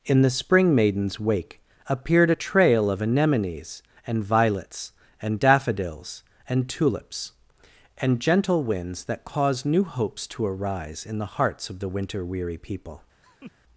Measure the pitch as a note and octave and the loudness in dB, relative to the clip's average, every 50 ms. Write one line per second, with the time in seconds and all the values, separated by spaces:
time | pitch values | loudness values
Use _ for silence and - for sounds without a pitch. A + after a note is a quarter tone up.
0 | _ - C#3 C3 C3+ C3 B2+ - - - F#3 F#3 F#3 F3+ D3+ A#2+ G#2+ G#2 F#2+ G2+ | _ 4 4 4 4 4 2 -2 0 2 4 4 6 6 4 4 4 4 2 0
1 | G2+ G2 - - G#2+ A2 G#2+ F#2 D#2+ _ - _ _ _ _ _ _ - C#3 B2+ | -4 -4 -4 -4 -2 0 0 -2 -2 _ -20 _ _ _ _ _ _ -6 -6 -4
2 | - - E3 E3+ E3+ E3 E3 - - - - F#3+ F#3 D3+ A#2+ A2+ G#2 G2+ G2 F#2+ | -2 2 4 4 4 4 2 -2 -2 0 4 4 6 6 6 4 4 2 0 0
3 | G#2+ A2 A#2+ C#3+ D3+ D#3 C#3+ A#2 G2+ F2+ E2 D2 D2+ - - - _ _ _ - | 0 0 2 2 2 2 2 0 0 -4 -6 -10 -12 -14 -18 -18 _ _ _ -16
4 | _ - A#2 A2 G#2 G2 A2 A2 A#2 A2+ G2+ F#2+ - _ - - - - _ _ | _ -4 -4 -4 -2 2 2 4 4 4 0 -2 -6 _ -14 -16 -16 -16 _ _
5 | _ _ _ _ - A2 G#2+ G2+ C3+ C3 C3+ C3+ - B2+ G#2+ G2 F#2 E2+ D#2 C2 | _ _ _ _ -4 -4 -2 2 6 6 6 6 4 -2 -4 -2 -4 -6 -6 -10
6 | A1 - - - _ _ _ _ _ - B2+ C3 B2+ C3 - - E3 C#3 G2+ F2+ | -14 -16 -18 -18 _ _ _ _ _ -2 -2 -2 -2 -2 -2 0 2 2 2 0
7 | - _ - - - - _ _ _ _ _ _ - _ _ _ _ _ _ - | -8 _ -14 -14 -14 -14 _ _ _ _ _ _ -20 _ _ _ _ _ _ -2
8 | - B2+ B2+ A#2 - D#3+ E3+ G3 G3 - F3+ E3 C#3 A2+ G#2 F#2 F2 F2+ F2+ - | 0 0 0 2 2 2 2 2 2 2 0 0 0 0 -2 -2 -4 -6 -8 -10
9 | - - A2+ - _ - - D3+ C#3+ C#3 C3+ B2 - D3 D#3 F#3 G3+ E3 C#3+ B2+ | -6 -8 -8 -8 _ -8 -4 -2 0 0 0 -2 -2 0 2 2 0 0 -2 -2
10 | A2 G2 - - - - - - A2+ G2 F#2+ F#2+ G2+ G2 G2 F2+ D#2 D2+ D#2 - | -2 -2 -2 -10 -14 -12 -6 -4 -4 -4 -2 -4 -4 -4 -4 -6 -8 -10 -12 -14
11 | - G#2+ A2 G#2+ G#2+ G2 - - C#3 A2 E2+ - - - G2 F#2 G2 F#2+ F2+ G2 | -10 -8 -6 -6 -6 -6 -2 -2 -2 -2 -2 -6 -12 -14 -10 -8 -6 -6 -4 -4
12 | G2 - - G2 F2+ F2 F#2 F#2 F2+ E2+ E2+ D#2+ - - G2+ F2+ _ E2 D2+ C#2+ | -6 -4 -6 -6 -6 -4 -4 -4 -4 -6 -6 -8 -8 -10 -10 -10 _ -14 -16 -16
13 | _ _ _ _ _ _ _ _ C#4 A3+ _ _ _ _ _ | _ _ _ _ _ _ _ _ -20 -20 _ _ _ _ _